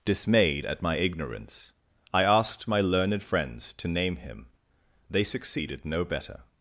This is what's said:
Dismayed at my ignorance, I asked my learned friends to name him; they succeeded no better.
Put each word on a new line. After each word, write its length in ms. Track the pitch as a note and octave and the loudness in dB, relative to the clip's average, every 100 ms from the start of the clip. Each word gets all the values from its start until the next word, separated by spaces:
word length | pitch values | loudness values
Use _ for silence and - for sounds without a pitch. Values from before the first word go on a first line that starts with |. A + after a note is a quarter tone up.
Dismayed 600 | - F#2+ - A2+ F2 C#2+ | 0 0 4 4 4 2
at 180 | C#2+ - | -4 -4
my 140 | F2 D2+ | -2 0
ignorance, 760 | F#2 E2 C2+ G#1 A1 - - _ _ _ _ | 0 -2 -8 -8 -12 -14 -16 _ _ _ _
I 100 | F#2 | 2
asked 420 | F#2+ G#2+ A2+ - - | 6 6 4 -6 0
my 140 | G#2 | 2
learned 420 | F#2+ F2+ F#2+ G#2 | 4 4 2 0
friends 540 | - F2+ C2+ A#1 - | 0 0 0 -8 -14
to 120 | - E2+ | -8 -2
name 300 | E2+ F2+ F2 | 0 0 -4
him; 300 | - G#1+ - _ _ _ _ _ _ | -10 -14 -18 _ _ _ _ _ _
they 140 | G2 | 0
succeeded 640 | G#2 C3 - - D2 C2+ | 0 -2 -4 -4 -6 -8
no 200 | D2+ E2 | -4 -4
better. 360 | F2 D2 - - - _ | -2 -4 -6 -16 -20 _